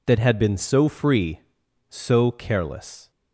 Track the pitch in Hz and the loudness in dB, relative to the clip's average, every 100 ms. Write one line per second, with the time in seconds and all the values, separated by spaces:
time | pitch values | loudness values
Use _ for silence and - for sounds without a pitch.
0 | - 117 123 107 107 98 - 131 151 - | 2 2 2 2 0 0 0 2 2 0
1 | 147 127 82 - _ _ _ _ _ - | 0 0 0 -6 _ _ _ _ _ -18
2 | - 120 120 120 - 104 80 64 - - | 0 2 2 -4 -4 -4 -4 -10 -16 -20
3 | _ _ _ | _ _ _